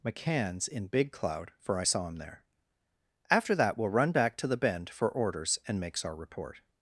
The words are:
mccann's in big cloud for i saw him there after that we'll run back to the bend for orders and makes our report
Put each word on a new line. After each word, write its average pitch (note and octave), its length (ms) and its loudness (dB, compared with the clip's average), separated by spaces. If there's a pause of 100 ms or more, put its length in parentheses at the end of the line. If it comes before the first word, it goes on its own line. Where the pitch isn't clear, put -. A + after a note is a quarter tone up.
mccann's A2 640 -2
in G2+ 200 -6
big C#3 240 2
cloud E2 480 -4
for G2 180 -2
i F2+ 80 -2
saw F2+ 240 0
him E2 80 -8
there D#2 280 -12 (840)
after G#3+ 260 4
that A#2 220 4
we'll A2 120 0
run C3 220 4
back B2 260 2
to C#3 100 -4
the B2+ 100 2
bend F2+ 320 0
for - 220 0
orders F#2 480 -2 (100)
and G2+ 120 -2
makes F2 260 -6
our D#2+ 100 -4
report D#2 460 -10 (200)